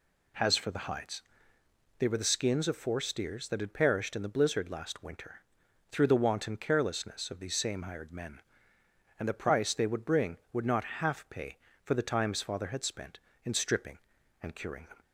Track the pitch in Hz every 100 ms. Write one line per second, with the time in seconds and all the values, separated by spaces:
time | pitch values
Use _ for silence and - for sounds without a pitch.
0 | _ _ _ - 110 - 107 98 - 71
1 | - - _ _ _ _ _ _ _ _
2 | 123 113 107 - 127 135 160 - - 120
3 | - - 87 107 - 107 104 - 151 98
4 | - 110 101 127 147 113 90 82 80 -
5 | 80 - - - _ _ _ _ _ -
6 | 143 127 117 107 - 107 - 156 113 -
7 | - - - 92 92 - 113 101 90 85
8 | 78 87 85 71 _ _ _ _ _ _
9 | _ _ 110 - 117 135 107 - 110 113
10 | 113 160 98 85 _ 120 117 117 - -
11 | 160 - - - 69 - _ _ - 123
12 | - 117 110 101 - 101 95 135 - -
13 | 69 - _ _ - 113 - 104 - -
14 | _ _ _ _ 85 - 92 69 80 -
15 | _